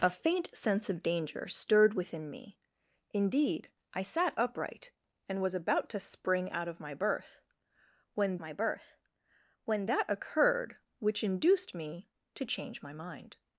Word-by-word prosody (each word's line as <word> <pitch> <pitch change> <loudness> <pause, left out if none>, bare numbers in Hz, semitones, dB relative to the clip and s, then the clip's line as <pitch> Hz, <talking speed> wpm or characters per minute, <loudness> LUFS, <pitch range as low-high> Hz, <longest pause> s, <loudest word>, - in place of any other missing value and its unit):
A 180 - +8
faint 330 - 0
sense 210 -2 +1
of 180 -2 -2
danger 165 -2 -1
stirred 215 0 +6
within 170 -6 -4
me; 250 -6 -13 0.6
indeed, 210 +9 +2 0.2
I - - -2
sat 325 - +1
upright 245 - -2 0.4
and 195 0 -1
was 190 -1 +1
about 180 -3 +1
to 205 - -2
spring 185 -1 -1
out 170 0 -2
of 170 0 -7
my 150 -2 -7
berth 205 +9 -2 0.8
when 195 -3 +1
my 160 -2 -8
berth 225 +6 -3 0.7
when 210 -3 0
that 245 +5 +2
occurred - - +2 0.2
which 210 -1 +1
induced 340 - +3
me 170 +3 -8 0.3
to 270 - -3
change - - -3
my 140 0 -10
mind. 160 -1 -11
195 Hz, 150 wpm, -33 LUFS, 175-230 Hz, 0.8 s, A